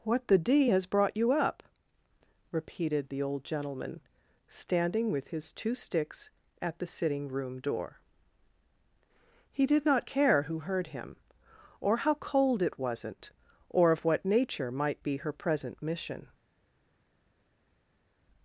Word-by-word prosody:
"What 240 +3 0
the 195 -2 +8
d 260 - +5
has 185 -3 +3
brought 200 +2 +2
you 230 +3 +4
up?" 305 - +1 0.9
repeated 155 -3 -2
the 135 0 -5
old 140 -1 -2
gentleman, 145 -4 -5 0.5
standing 180 +6 0
with 140 -2 -3
his 160 -2 -6
two 225 +2 -3
sticks 245 - -4 0.3
at 170 -1 -4
the 180 - -4
sitting 145 -4 -2
room 130 -1 -5
door. 145 +1 -4 1.5
He 275 -1 +2
did 295 +1 +3
not 275 -5 +4
care 275 - +4
who 160 +1 -5
heard 185 0 -3
him, 135 -6 -10 0.6
or 210 +3 +3
how 300 +5 +2
cold 270 -7 +2
it 170 - -1
wasn't, 125 -3 -5 0.4
or 175 -2 +6
of 160 - +1
what 160 +2 +2
nature 200 - +1
might 145 +2 -2
be 140 -1 -1
her 150 +1 -5
present 150 -4 -3
mission. 165 +2 -5
170 Hz, 135 wpm, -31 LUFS, 145-230 Hz, 1.5 s, the